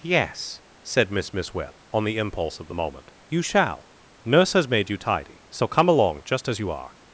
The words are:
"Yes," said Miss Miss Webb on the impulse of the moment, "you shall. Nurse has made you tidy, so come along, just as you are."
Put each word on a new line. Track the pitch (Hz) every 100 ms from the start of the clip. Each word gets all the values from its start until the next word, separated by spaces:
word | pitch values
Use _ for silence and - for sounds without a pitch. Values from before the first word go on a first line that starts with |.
"Yes," | 160 175 101 - - - - -
said | - - 101
Miss | 98 87
Miss | 98 -
Webb | 92 71 - -
on | 110
the | 107 110
impulse | 104 - 80 -
of | 80
the |
moment, | 85 80 67 - - -
"you | 165
shall. | 165 202 147 73 - - - -
Nurse | 113 151 180
has | 196 135
made | 113 98
you | 101
tidy, | - 90 - - -
so | - 117
come | - 175
along, | 156 98 73
just | - 131 -
as | 104
you | 98
are." | 73 65 - -